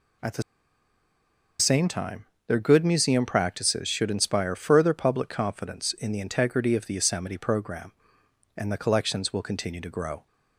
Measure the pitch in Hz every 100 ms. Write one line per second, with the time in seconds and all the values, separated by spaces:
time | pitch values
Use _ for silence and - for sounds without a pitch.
0 | _ _ 113 - - _ _ _ _ _
1 | _ _ _ _ _ - - 135 175 -
2 | 92 95 - _ - 117 107 151 170 165
3 | - 127 120 104 90 - - - - -
4 | 107 101 - 104 92 92 - 151 165 156
5 | 131 127 - - 104 - - 90 - -
6 | 110 104 95 - 123 127 120 117 - 95
7 | - 92 92 95 - 107 101 85 95 _
8 | _ _ _ _ _ - 104 101 - 107
9 | - 98 98 101 - 101 92 85 87 90
10 | 80 73 _ _ _